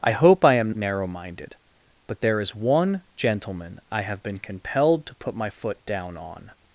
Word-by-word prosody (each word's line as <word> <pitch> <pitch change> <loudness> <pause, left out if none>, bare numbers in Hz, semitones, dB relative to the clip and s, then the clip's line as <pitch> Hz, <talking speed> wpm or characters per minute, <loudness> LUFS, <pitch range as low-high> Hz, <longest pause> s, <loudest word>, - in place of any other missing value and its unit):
I 115 - +4
hope 175 +10 +7
I 130 - +9
am 110 -2 +1
narrow 100 -2 -2
minded, 90 0 -12 0.5
but - - -9
there 110 -1 +2
is 105 0 -4
one 165 - +2
gentleman 95 -7 -3
I 110 -1 -1
have 100 -1 -7
been 100 -3 -7
compelled 135 - 0
to - - -11
put - - -8
my - - -4
foot - - -7
down 90 -4 -6
on." 80 - -15
105 Hz, 185 wpm, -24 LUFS, 95-125 Hz, 0.5 s, I